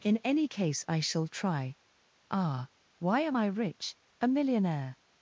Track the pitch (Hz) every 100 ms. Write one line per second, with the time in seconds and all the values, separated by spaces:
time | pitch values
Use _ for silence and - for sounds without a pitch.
0 | 208 220 240 294 302 - 175 139 - 160
1 | 151 165 160 - 196 151 131 143 _ _
2 | _ _ _ 196 170 127 127 _ _ _
3 | 175 240 320 254 208 196 208 - - -
4 | _ _ 240 269 277 233 185 151 131 131
5 | _ _